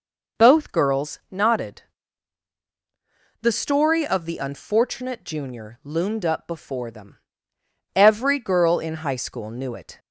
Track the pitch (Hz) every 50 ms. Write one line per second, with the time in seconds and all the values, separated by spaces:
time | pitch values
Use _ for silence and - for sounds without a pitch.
0 | _ _ _ _ _ _ _ _ 226 247 302 320 - - - 170 147 139 135 135
1 | 147 - - - _ _ 190 190 208 226 233 180 117 104 - - _ _ _ _
2 | _ _ _ _ _ _ _ _ _ _ _ _ _ _ _ _ _ _ _ _
3 | _ _ _ _ _ _ _ _ - 233 226 - - - 285 285 302 311 320 330
4 | 311 - - 180 165 165 165 - 139 139 139 - - - 208 220 247 - - -
5 | 254 254 254 226 _ - 160 151 139 131 123 117 110 107 113 _ _ 139 156 165
6 | 180 202 220 220 175 165 160 - _ - 170 156 - - 135 127 123 117 110 110
7 | 98 98 - _ _ _ _ _ _ _ _ _ _ _ _ _ _ _ _ 190
8 | 202 214 214 214 247 277 285 285 226 - 185 180 170 165 175 156 - 160 160 160
9 | 156 151 131 120 - - - 127 104 110 113 123 135 131 117 95 82 - - -
10 | _ _